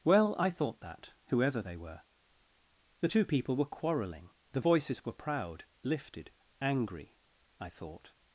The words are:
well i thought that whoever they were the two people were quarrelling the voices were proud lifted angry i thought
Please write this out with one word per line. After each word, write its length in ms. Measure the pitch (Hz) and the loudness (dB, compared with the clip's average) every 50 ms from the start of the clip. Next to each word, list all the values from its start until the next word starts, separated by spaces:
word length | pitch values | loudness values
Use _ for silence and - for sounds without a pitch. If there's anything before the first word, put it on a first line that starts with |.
| _ | _
well 320 | 151 185 208 214 208 208 - | 8 6 6 6 4 2 0
i 100 | 170 190 | 0 0
thought 300 | 170 - 151 117 - _ | 0 0 -4 -4 -4 _
that 320 | - 85 80 - - - - _ _ | -12 -12 -12 -12 -16 -20 -20 _ _
whoever 340 | - 135 120 127 139 135 117 | 0 2 4 4 2 0 -2
they 160 | 98 95 87 | -6 -6 -8
were 260 | 85 85 80 82 - - _ _ _ _ _ _ _ _ _ _ _ _ _ _ _ _ _ _ _ | -10 -10 -12 -14 -14 -18 _ _ _ _ _ _ _ _ _ _ _ _ _ _ _ _ _ _ _
the 80 | - | -2
two 200 | 165 - 220 202 | 2 4 2 2
people 300 | - 151 131 - - 127 | 4 2 0 2 0 0
were 100 | 131 147 | 0 0
quarrelling 640 | 143 - - - 160 165 139 104 92 82 76 87 87 _ _ _ _ - | -2 -2 -4 -2 0 0 0 0 -2 -6 -12 -16 -20 _ _ _ _ -6
the 80 | 135 | 0
voices 440 | 117 170 170 160 143 - 127 - _ | 4 4 4 4 4 0 -6 -4 _
were 80 | 123 | -8
proud 540 | - - - 151 147 135 98 85 80 78 - _ _ _ - | -8 -6 -6 -4 -4 -4 -4 -6 -8 -12 -16 _ _ _ -4
lifted 480 | 127 156 143 - - - 85 76 - _ _ _ _ _ _ | -4 -4 -4 -4 -14 -14 -16 -16 -16 _ _ _ _ _ _
angry 560 | 135 135 139 131 117 98 92 78 67 - _ _ _ _ _ _ _ _ _ _ | -2 -2 0 0 -2 -2 -4 -10 -12 -14 _ _ _ _ _ _ _ _ _ _
i 100 | - 87 | -12 -12
thought 440 | - - 95 78 80 87 - - _ _ _ _ | -10 -10 -12 -12 -12 -14 -18 -20 _ _ _ _